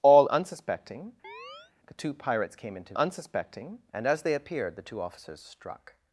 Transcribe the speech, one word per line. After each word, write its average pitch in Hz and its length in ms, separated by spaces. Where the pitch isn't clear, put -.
All 139 260
unsuspecting, - 840
the - 60
two 147 200
pirates 113 400
came 101 220
into 90 200
unsuspecting, 156 840
and 110 140
as 156 160
they 160 100
appeared 131 440
the 95 60
two 107 180
officers - 420
struck. - 540